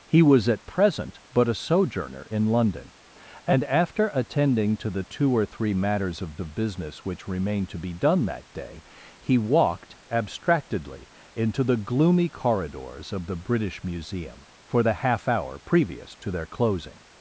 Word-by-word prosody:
He 165 - +6
was 135 -8 +7
at 110 - 0
present 200 +2 +1
but 120 -1 +4
a 115 - +1
sojourner 160 - 0
in 110 0 +1
London; 110 -4 +1 0.5
and 130 - +3
after 175 +8 +2
attending 125 -5 +1
to 110 - -5
the 95 0 -4
two 140 +9 0
or 110 -3 +3
three 105 +1 -3
matters 95 -2 -1
of 80 -5 -8
of 80 -5 -8
business 95 -9 -5
which 90 -3 -7
remained 95 +1 -2
to 85 - -9
be 90 +1 -7
done 85 - +3
that - - -7
day, - - -12 0.4
he 130 - +3
walked 110 -3 +2
abstractedly 115 - -1 0.3
into 115 +3 0
the 125 -1 +2
gloomy 160 - +3
corridors 100 - -3
of 90 -4 -5
the 95 - -5
British 100 +1 -3
Museum 85 0 -8 0.2
for 120 -1 +3
the 115 -2 +3
half 80 - 0
hour 65 +2 -1
previous - - 0
to - - -8
their 80 -3 -5
closing. 100 - -2
110 Hz, 165 wpm, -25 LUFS, 90-125 Hz, 0.5 s, was